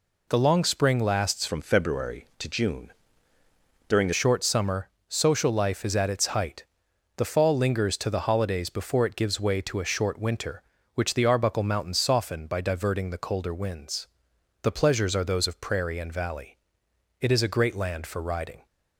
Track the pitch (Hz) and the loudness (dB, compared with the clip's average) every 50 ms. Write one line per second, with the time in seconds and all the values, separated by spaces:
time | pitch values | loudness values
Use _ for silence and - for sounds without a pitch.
0 | _ _ _ _ _ _ - 120 127 143 165 180 160 - - - 143 135 127 123 | _ _ _ _ _ _ 0 4 4 4 4 4 2 0 0 2 2 2 4 2
1 | 113 104 101 101 101 - - - - - 90 78 - - 107 101 82 85 71 67 | 2 2 2 2 0 0 -2 -4 -4 -4 -4 -6 0 2 2 4 4 2 -2 -2
2 | 65 60 60 62 - _ _ _ - 80 - - 117 101 71 62 58 58 - _ | -4 -6 -8 -12 -16 _ _ _ -12 -8 -4 -2 -2 -2 -2 -4 -12 -18 -20 _
3 | _ _ _ _ _ _ _ _ _ _ _ _ _ _ _ _ _ _ 107 101 | _ _ _ _ _ _ _ _ _ _ _ _ _ _ _ _ _ _ 2 4
4 | 98 90 85 - - 127 123 - - - - 117 104 95 95 95 95 _ _ _ | 4 2 0 2 4 2 2 2 0 0 0 2 2 2 -2 -2 -4 _ _ _
5 | _ _ - - - 156 151 - - 135 113 107 101 98 95 - - 104 95 104 | _ _ -4 2 2 2 2 4 2 0 2 2 0 0 0 -2 -4 -2 0 0
6 | 98 98 98 - - - - 113 95 82 - - - _ _ _ _ _ _ _ | 0 0 0 -2 -2 0 0 -2 -2 -2 -6 -14 -20 _ _ _ _ _ _ _
7 | _ _ _ - 120 - - 156 156 160 156 127 127 131 127 113 104 98 - - | _ _ _ -4 -4 2 4 4 4 4 4 4 2 2 2 2 0 0 -2 -2
8 | - 113 101 92 - - 110 113 113 98 98 90 87 - _ 101 - - - 127 | -4 -2 -2 -2 0 2 2 2 2 0 0 -2 -4 -4 _ -8 -6 0 0 0
9 | 120 101 - - 113 104 98 101 101 104 98 95 - - - 101 85 - - - | 0 0 0 -2 -2 -2 -2 -2 0 0 0 0 -2 -4 -6 -4 -4 -4 -2 0
10 | 107 101 - - 107 113 113 - - 78 69 - _ _ _ _ _ _ _ - | 0 -2 -2 -2 -2 -2 -2 -2 -4 -8 -8 -10 _ _ _ _ _ _ _ -2
11 | 113 - - 127 117 117 123 123 117 110 - 113 104 104 104 104 76 87 90 - | -2 0 2 2 4 4 4 4 2 2 2 0 0 0 0 -2 -2 -4 -4 -2
12 | - - 131 120 - - 90 80 78 78 90 90 90 98 95 87 - 101 98 95 | 2 2 2 2 2 -2 -8 -10 -6 -4 -4 -2 -2 -2 -2 0 0 0 0 0
13 | 95 92 87 - - - 104 95 87 90 85 87 98 98 90 78 71 - - - | -2 -4 -6 -6 -4 -4 -4 -4 -2 -4 -6 -4 -6 -6 -6 -8 -10 -8 -8 -8
14 | - _ _ _ _ _ _ _ _ _ _ _ - 113 - - - 151 139 110 | -8 _ _ _ _ _ _ _ _ _ _ _ -4 -4 0 4 4 4 4 4
15 | 107 92 95 98 90 87 92 92 87 92 - _ - - 104 95 87 85 82 85 | 0 0 0 0 0 0 0 0 0 0 -2 _ -6 -2 -2 -2 0 -2 -4 -6
16 | 85 85 80 90 87 87 80 71 69 - _ _ _ _ _ _ _ _ _ _ | -8 -6 -6 -4 -4 -4 -6 -8 -12 -16 _ _ _ _ _ _ _ _ _ _
17 | _ _ _ _ - 120 127 117 113 104 - 120 117 120 - 98 95 90 85 80 | _ _ _ _ 0 2 2 2 2 0 2 2 0 0 0 -4 -4 -4 -4 -8
18 | 82 - - 90 82 85 85 85 80 - - - _ _ _ _ _ _ _ | -10 -8 -8 -6 -4 -4 -4 -4 -4 -8 -10 -20 _ _ _ _ _ _ _